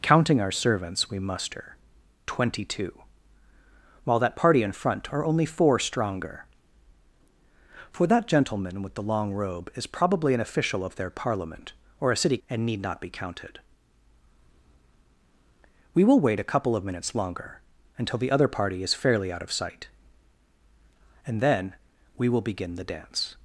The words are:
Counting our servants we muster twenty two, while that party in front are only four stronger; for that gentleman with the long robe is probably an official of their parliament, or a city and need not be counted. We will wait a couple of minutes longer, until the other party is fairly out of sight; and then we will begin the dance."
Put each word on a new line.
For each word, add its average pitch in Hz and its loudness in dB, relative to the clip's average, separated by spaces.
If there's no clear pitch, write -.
Counting 156 6
our 95 0
servants 92 -2
we 98 -6
muster - -8
twenty 113 -2
two, - -8
while 120 2
that 120 2
party 156 6
in 101 -2
front - -4
are 147 -2
only 160 2
four 151 4
stronger; 95 -4
for 175 2
that 226 4
gentleman 98 0
with 95 -8
the 107 -6
long 107 0
robe 92 -4
is 117 -8
probably 170 2
an 120 2
official 107 -2
of 92 -8
their 92 -6
parliament, 90 -6
or 127 2
a 110 2
city 139 2
and 113 -2
need 113 -2
not 98 -6
be 90 -10
counted. - -12
We 175 6
will 254 8
wait 110 2
a - -6
couple 127 2
of 98 -2
minutes 90 -6
longer, 92 -6
until 120 -4
the 127 -2
other 139 4
party 95 -2
is - -2
fairly 104 0
out 85 -8
of - -10
sight; - -8
and 113 -4
then 101 0
we 123 2
will 120 2
begin 92 -6
the 92 -8
dance." - -8